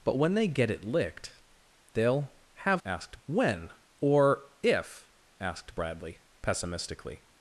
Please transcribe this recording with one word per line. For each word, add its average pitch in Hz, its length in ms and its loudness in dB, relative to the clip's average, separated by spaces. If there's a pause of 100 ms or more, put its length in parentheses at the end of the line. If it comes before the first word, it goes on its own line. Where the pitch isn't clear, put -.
But 120 140 2
when 156 160 2
they 220 140 2
get 131 240 2
it - 140 -6
licked 117 560 -4 (520)
they'll 127 380 2 (240)
have 190 300 0
asked!" - 420 -8
"When, 131 460 0 (280)
or 143 520 4 (100)
if?" - 500 -2 (280)
asked - 360 -8
Bradley, 82 440 -6 (220)
pessimistically. - 840 -6 (160)